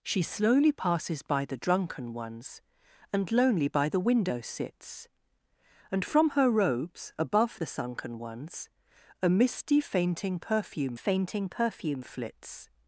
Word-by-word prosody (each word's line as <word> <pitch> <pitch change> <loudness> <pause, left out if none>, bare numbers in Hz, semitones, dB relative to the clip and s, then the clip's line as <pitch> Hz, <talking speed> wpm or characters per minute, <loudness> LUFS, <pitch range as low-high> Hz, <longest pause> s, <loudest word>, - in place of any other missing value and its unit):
She 190 - 0
slowly 245 - +4
passes 170 - -1
by 140 -1 0
the 135 - -6
drunken 165 -6 -1
ones 115 +2 -9 0.5
And 195 -1 0
lonely 230 - +4
by 145 +1 +1
the 185 - +1
window 190 - +2
sits; - - -8 0.8
And 190 -1 0
from 310 +5 +4
her 275 -3 +5
robes, 180 - 0
above 210 +6 +2
the 165 - -3
sunken 120 -1 -6
ones, 115 +8 -9 0.5
A 180 - +3
misty 250 +9 +4
fainting 180 - -1
perfume 165 - -2
fainting 190 - -1
perfume 175 - -2
flits. 125 -2 -10
180 Hz, 130 wpm, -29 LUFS, 140-220 Hz, 0.8 s, her